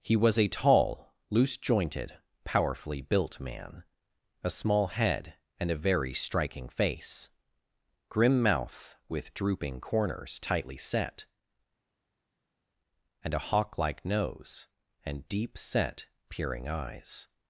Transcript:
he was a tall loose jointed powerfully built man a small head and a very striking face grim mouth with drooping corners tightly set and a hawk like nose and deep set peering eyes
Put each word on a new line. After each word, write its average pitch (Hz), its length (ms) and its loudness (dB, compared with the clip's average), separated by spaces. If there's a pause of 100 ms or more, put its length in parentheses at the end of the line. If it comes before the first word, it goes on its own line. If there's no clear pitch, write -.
he - 140 2
was 110 240 6
a 104 80 4
tall 85 640 2 (160)
loose 123 280 2
jointed 82 600 0 (260)
powerfully 76 580 -2
built 90 380 0
man 55 440 -10 (600)
a 92 60 -2
small 104 380 4
head 92 480 -2 (240)
and 87 100 -2
a 85 60 0
very 76 380 0
striking 71 540 -2
face - 640 -2 (800)
grim 123 320 4
mouth 80 560 0 (100)
with 78 260 -6
drooping 82 460 -2
corners - 600 -2
tightly 67 380 -2
set - 480 0 (2000)
and 78 80 -2
a 76 60 0
hawk - 400 -2
like 76 260 -2
nose - 640 -4 (360)
and 73 220 -8
deep 104 300 -4
set - 500 0 (220)
peering 65 400 -4
eyes - 600 -6 (220)